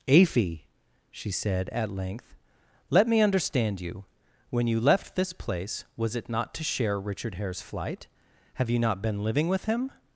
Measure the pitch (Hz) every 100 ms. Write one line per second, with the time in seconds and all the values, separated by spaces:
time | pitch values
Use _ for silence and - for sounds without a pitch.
0 | - 151 185 127 90 80 _ _ _ _
1 | _ - 107 - 104 92 95 120 107 98
2 | 92 107 - - _ _ _ _ _ 156
3 | 226 226 208 190 - 131 110 92 87 92
4 | - _ _ _ _ 120 120 113 120 190
5 | - - 185 - - 90 95 - - -
6 | 113 117 - 113 - - 160 - 110 101
7 | 101 98 117 92 101 90 - 98 90 185
8 | - _ _ _ _ - 117 117 117 98
9 | 110 101 107 117 165 190 - 233 262 -
10 | _